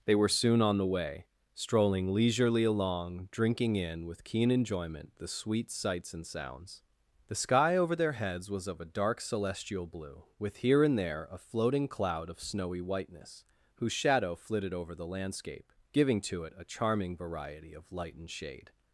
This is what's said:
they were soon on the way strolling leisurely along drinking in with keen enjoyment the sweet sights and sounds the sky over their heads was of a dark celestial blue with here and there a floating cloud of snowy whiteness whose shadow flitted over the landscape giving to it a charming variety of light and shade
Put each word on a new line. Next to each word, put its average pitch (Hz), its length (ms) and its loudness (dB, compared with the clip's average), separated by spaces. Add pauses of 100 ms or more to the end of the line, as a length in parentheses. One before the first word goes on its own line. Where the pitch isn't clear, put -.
they 107 100 4
were 104 140 4
soon 117 340 4
on 104 140 4
the 95 100 2
way 85 400 -2 (260)
strolling 98 580 2
leisurely 117 520 4
along 92 680 0
drinking 113 440 2
in 85 320 -2
with 85 160 -12
keen 117 260 2
enjoyment 92 680 0
the - 100 -10
sweet 110 420 -4
sights - 440 -4
and 82 120 -8
sounds 71 560 -12 (460)
the 104 80 -6
sky 151 420 2
over 175 180 2
their 160 180 0
heads 95 360 -4
was 98 180 -4
of 85 140 -8
a 85 40 -8
dark 104 360 0
celestial 98 640 -4
blue 80 380 -12 (160)
with 104 180 -6
here 139 260 6
and 147 140 4
there 80 340 -2
a 92 60 -12
floating 131 500 2
cloud 85 440 -2
of 85 100 -14
snowy 90 400 -4
whiteness 90 640 -6 (300)
whose 117 180 -2
shadow 110 420 2
flitted 98 380 -2
over 85 220 -6
the 82 120 -8
landscape 95 640 -8 (200)
giving 135 300 4
to 87 220 -6
it 80 120 -12
a 85 80 -16
charming 101 540 -2
variety 78 560 -10
of 78 180 -16
light 85 240 -8
and 80 140 -14
shade - 420 -12 (220)